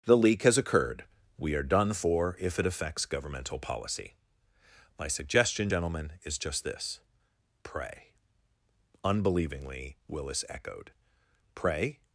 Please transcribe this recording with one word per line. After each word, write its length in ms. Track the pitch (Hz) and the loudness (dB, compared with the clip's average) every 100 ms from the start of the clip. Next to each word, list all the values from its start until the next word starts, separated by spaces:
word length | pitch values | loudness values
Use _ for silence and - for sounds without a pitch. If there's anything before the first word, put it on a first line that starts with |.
The 120 | - 120 | 8 8
leak 240 | 110 113 | 8 6
has 160 | 127 123 | 6 4
occurred: 480 | 127 92 64 - - _ _ - | 4 2 2 -6 -14 _ _ -6
we 160 | 78 | -2
are 80 | 73 | -2
done 320 | 69 95 104 | 2 2 2
for 420 | 107 85 85 87 90 | 0 0 2 0 -2
if 180 | 92 98 | -4 0
it 80 | |
affects 400 | 92 - 78 - | -2 -2 -6 -6
governmental 540 | - 71 71 67 64 - | -6 -6 -6 -10 -8 -8
policy. 560 | - 58 - - 50 _ _ _ _ _ _ - _ - | -6 -8 -6 -10 -10 _ _ _ _ _ _ -20 _ -10
My 100 | 73 | -6
suggestion, 640 | - 71 120 120 - | -6 2 2 4 0
gentlemen, 500 | 104 92 85 82 78 82 | 0 0 0 -4 -8 -10
is 140 | - - | -8 -6
just 280 | - - | -4 -4
this: 360 | - - - - _ _ _ _ _ _ | -6 -6 -10 -12 _ _ _ _ _ _
pray." 460 | - 76 64 - - _ _ _ _ _ _ _ _ _ | -10 -8 -8 -12 -20 _ _ _ _ _ _ _ _ _
Unbelievingly, 920 | 95 104 98 90 80 69 67 65 67 - - | 0 2 4 2 0 -4 -8 -10 -10 -14 -10
Willis 380 | 73 69 - - | -6 -4 -6 -6
echoed: 400 | - - 50 - _ _ _ _ _ _ | -10 -12 -14 -16 _ _ _ _ _ _
"Pray?" 460 | - 90 78 123 147 _ | -2 -2 0 -4 -6 _